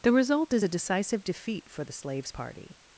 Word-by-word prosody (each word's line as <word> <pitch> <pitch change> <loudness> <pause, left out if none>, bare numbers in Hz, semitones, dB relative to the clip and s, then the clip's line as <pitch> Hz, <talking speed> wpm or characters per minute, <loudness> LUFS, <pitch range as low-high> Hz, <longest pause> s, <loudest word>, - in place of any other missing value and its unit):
The 240 - +8
result 270 +3 +5
is 225 -4 +5
a 200 - +4
decisive 190 +4 0
defeat 190 +1 -5
for 150 - -7
the - - -10
slaves 135 -1 -6
party. - - -11
200 Hz, 200 wpm, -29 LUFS, 175-240 Hz, -, The